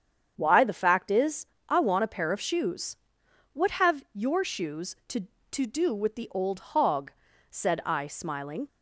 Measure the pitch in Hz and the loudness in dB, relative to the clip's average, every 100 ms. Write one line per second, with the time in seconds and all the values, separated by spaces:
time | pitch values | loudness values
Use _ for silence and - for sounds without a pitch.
0 | _ _ _ - 156 185 247 175 180 185 | _ _ _ -4 6 6 6 2 2 2
1 | - 208 302 302 - _ - 320 254 185 | 4 2 2 -2 -14 _ 0 2 2 2
2 | 220 - 160 202 - 339 220 - - - | 0 -2 -2 -2 -2 -2 -2 -4 -10 -12
3 | _ _ _ _ _ 262 381 - 359 294 | _ _ _ _ _ -2 -2 2 2 2
4 | - 202 240 349 381 - 160 151 185 - | -10 -6 -2 -2 -2 -4 -6 -6 -10 -12
5 | _ 240 180 _ _ - 247 294 349 208 | _ -8 -8 _ _ -6 -4 0 -2 0
6 | 208 233 226 190 185 190 - 311 233 143 | -2 -4 -8 -4 -4 -6 -2 2 2 0
7 | 139 _ _ _ _ - 190 165 - 156 | -6 _ _ _ _ -4 -2 -2 -2 -4
8 | 147 - 165 143 143 160 285 _ | -4 -10 -8 -8 -8 -8 -10 _